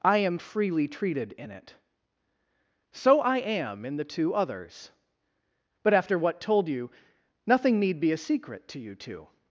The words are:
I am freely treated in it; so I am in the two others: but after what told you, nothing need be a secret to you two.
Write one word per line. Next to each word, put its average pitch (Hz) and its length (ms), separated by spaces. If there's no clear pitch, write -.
I 202 140
am 190 200
freely 170 500
treated 143 460
in 120 180
it; - 240
so 277 300
I 262 160
am 135 480
in 143 120
the 147 60
two 160 300
others: 110 560
but 214 100
after 185 240
what 165 240
told 208 260
you, 123 220
nothing 247 340
need 190 200
be 156 120
a 160 60
secret 143 520
to 143 100
you 107 160
two. 87 320